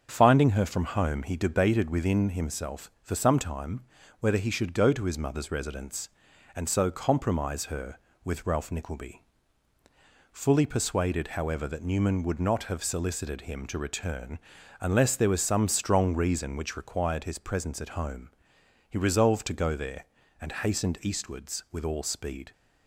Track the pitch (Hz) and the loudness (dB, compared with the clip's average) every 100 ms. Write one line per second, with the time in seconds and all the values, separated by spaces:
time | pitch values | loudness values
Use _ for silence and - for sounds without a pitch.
0 | - - 120 135 143 104 95 95 82 107 | -14 6 8 10 6 4 2 0 0 2
1 | 82 71 - 90 95 80 98 113 80 85 | 2 0 -2 -2 0 4 4 4 2 0
2 | 87 101 101 90 80 - 73 71 - _ | 2 2 2 0 -4 -4 -8 -8 -16 _
3 | - 101 123 143 90 69 71 120 - _ | -8 2 4 4 0 -8 -6 -8 -10 _
4 | - _ 110 101 110 - 95 87 113 139 | -20 _ 0 2 0 -2 -2 4 4 4
5 | 95 78 71 73 76 76 71 69 67 - | -2 -2 -4 -6 -6 -6 -6 -8 -10 -10
6 | - _ _ _ - - 85 - 92 - | -12 _ _ _ -14 -8 -2 2 0 0
7 | - 139 - 85 71 71 - 73 65 - | 0 2 2 0 -2 -6 -6 -8 -8 -14
8 | _ _ 92 82 - 78 - 82 - 73 | _ _ -6 -4 0 -2 -2 -8 -6 -10
9 | 67 - _ _ _ _ _ _ _ _ | -10 -16 _ _ _ _ _ _ _ _
10 | _ _ _ - 139 143 147 120 - 98 | _ _ _ -2 4 4 4 0 0 2
11 | 90 85 76 - 80 80 73 78 90 98 | 2 0 -4 -4 -2 -2 -4 -4 -2 2
12 | 101 95 85 78 92 113 - 85 - 90 | 2 2 0 0 0 0 -2 -6 -4 -2
13 | 90 - 76 71 - 69 67 82 71 - | -2 -4 -6 -8 -8 -10 -6 -6 -6 -6
14 | 90 67 62 92 - - - - 92 101 | -6 -6 -8 -12 -14 -20 -20 -6 2 4
15 | 127 - 104 92 - 104 104 - - 95 | 4 4 4 4 2 2 2 0 4 4
16 | 92 82 87 82 73 71 - - - 92 | 4 2 2 0 -2 -6 -6 -8 -6 -2
17 | 85 80 87 78 - 95 82 73 78 - | 0 -2 -6 -10 -4 -4 -4 -8 -8 -6
18 | 78 64 62 _ _ _ _ _ _ 98 | -6 -8 -16 _ _ _ _ _ _ 0
19 | 98 90 113 107 - 80 82 73 67 65 | 2 6 4 4 -2 -2 -2 -2 -6 -8
20 | - _ _ _ 78 - 107 101 95 82 | -16 _ _ _ -10 -4 -2 0 -2 -2
21 | 101 95 - 67 67 - - 85 78 78 | -4 -4 -8 -12 -10 -12 -10 -6 -4 -4
22 | 71 - 73 67 64 _ _ _ | -6 -6 -8 -10 -14 _ _ _